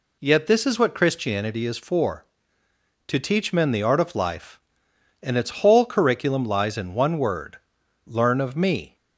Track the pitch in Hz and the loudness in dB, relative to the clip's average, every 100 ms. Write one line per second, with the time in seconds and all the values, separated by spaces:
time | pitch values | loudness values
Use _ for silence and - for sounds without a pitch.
0 | _ _ 139 151 156 220 277 233 226 - | _ _ 2 2 4 2 2 2 0 2
1 | 170 - - 101 107 113 117 117 - 175 | 0 0 -4 -2 -2 -4 -4 -6 -4 -2
2 | 120 82 _ _ _ _ _ _ _ _ | -2 -4 _ _ _ _ _ _ _ _
3 | - 143 - 208 - 180 156 110 107 147 | -6 -6 0 -2 0 0 0 0 2 0
4 | 170 110 90 85 - - _ _ _ _ | 0 -2 -4 -4 -14 -20 _ _ _ _
5 | _ _ 139 123 117 - 202 226 240 - | _ _ -4 -2 -4 2 4 4 4 0
6 | 147 120 143 135 117 101 104 104 90 98 | 2 0 -2 -2 -2 -2 -2 -4 -6 -2
7 | 143 165 123 87 71 - _ _ _ _ | -2 0 -2 -4 -10 -20 _ _ _ _
8 | - 113 120 127 131 139 190 131 - _ | -8 0 2 2 -2 -2 -2 -2 -6 _
9 | _ | _